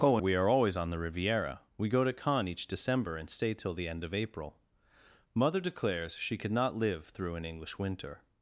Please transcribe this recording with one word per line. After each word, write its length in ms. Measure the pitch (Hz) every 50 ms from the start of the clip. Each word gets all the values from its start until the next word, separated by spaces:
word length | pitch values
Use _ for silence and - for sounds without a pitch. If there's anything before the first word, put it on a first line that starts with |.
| 143
"Oh, 140 | 143 127
we 180 | 110 90 95 92
are 140 | 90 92 101
always 280 | 123 135 120 101 90
on 120 | 92 85 85
the 80 | 85
Riviera. 640 | 82 85 82 82 90 90 101 113 110 87 69 65 - _ _ _
We 100 | - 107
go 180 | 107 120 127 131
to 80 | 131 123
Cannes 340 | - - 147 143 131 104 90
each 180 | 87 - -
December 500 | - 95 - - - 127 131 113 87 82
and 120 | 80 80 80
stay 240 | - - - 113
till 220 | 110 - - 95 85
the 120 | 87 85
end 160 | 82 82 82
of 120 | 85 82 92
April. 440 | 104 113 110 - 82 76 73 - _ _ _ _ _ _ _ _ _ - - - _ _ _ _
Mother 260 | 113 127 156 165 190
declares 560 | 175 180 - - - 107 92 85 85 82 -
she 220 | - - - 113 101
could 120 | - 104
not 240 | 107 117 127 131 80
live 340 | 110 113 107 90 80 76 -
through 260 | _ - 92 87 85
an 100 | 82 82
English 320 | 82 82 80 80 - -
winter." 460 | - 98 95 95 - - 73 71 - _ _ _ _